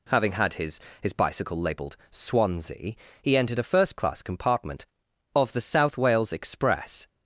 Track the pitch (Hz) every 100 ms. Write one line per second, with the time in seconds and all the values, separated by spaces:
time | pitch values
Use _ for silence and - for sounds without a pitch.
0 | - 127 104 95 98 - 80 - - -
1 | 101 - 80 - - 85 85 76 71 -
2 | _ - - 120 104 87 82 - 90 -
3 | - - 143 131 120 120 117 185 190 -
4 | 78 69 - 90 123 123 76 69 - _
5 | _ _ _ 143 127 123 - 160 147 -
6 | 127 113 110 80 - - 131 90 - -
7 | - _